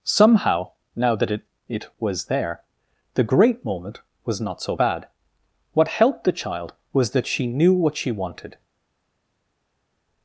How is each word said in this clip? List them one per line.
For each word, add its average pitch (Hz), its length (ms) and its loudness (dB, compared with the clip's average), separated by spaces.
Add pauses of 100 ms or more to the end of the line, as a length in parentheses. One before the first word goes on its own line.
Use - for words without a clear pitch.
Somehow, 175 680 4 (240)
now 117 200 0
that 104 140 0
it 104 140 -4 (240)
it 113 200 -8 (120)
was 98 260 -4
there, 87 360 -4 (520)
the 127 100 2
great 196 400 2
moment 98 380 -8 (240)
was 104 160 -4
not 98 180 -6
so 95 160 -6
bad. 90 360 -2 (640)
What 156 160 2
helped 262 340 0
the 180 100 2
child 87 400 -8 (200)
was 127 180 2
that 127 160 -2
she 123 220 -4
knew 156 260 4
what 170 220 0
she - 160 -4
wanted. 95 460 -8 (1700)